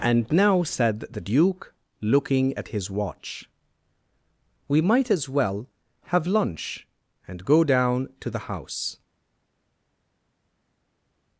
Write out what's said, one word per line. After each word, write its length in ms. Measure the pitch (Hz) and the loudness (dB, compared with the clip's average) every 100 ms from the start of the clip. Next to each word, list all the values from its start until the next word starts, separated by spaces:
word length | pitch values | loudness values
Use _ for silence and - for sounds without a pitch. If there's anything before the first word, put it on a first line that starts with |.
"And 280 | 117 120 113 | 4 2 2
now," 320 | 165 208 185 | 2 4 2
said 380 | 170 - 117 110 | 0 0 0 0
the 200 | - 107 | -8 -10
Duke, 540 | 90 123 185 185 - _ _ _ | 0 2 2 0 -14 _ _ _
looking 560 | 107 139 - 131 131 | 0 0 2 0 2
at 120 | - - | -2 -6
his 200 | 107 92 | -6 -4
watch, 640 | 98 98 - - - - _ _ _ _ _ _ _ _ _ _ _ _ | -4 -4 -6 -14 -14 -16 _ _ _ _ _ _ _ _ _ _ _ _
"we 120 | 147 | 0
might 300 | 170 247 254 | 4 2 2
as 180 | 165 135 | 0 0
well 420 | 139 107 101 123 _ _ _ - | -2 0 -4 -8 _ _ _ -2
have 200 | 180 160 | 0 2
lunch 580 | 208 143 82 - - _ _ _ _ - | 0 0 -4 -10 -12 _ _ _ _ -14
and 160 | 90 | -10
go 180 | 92 160 | 2 4
down 460 | 151 127 127 123 131 _ | 4 2 2 0 -4 _
to 100 | 131 | -6
the 220 | 110 - | -6 -6
House. 460 | 92 67 - - - _ _ _ _ _ _ _ _ _ _ _ _ _ _ _ _ _ _ _ _ _ _ _ | -8 -8 -10 -10 -12 _ _ _ _ _ _ _ _ _ _ _ _ _ _ _ _ _ _ _ _ _ _ _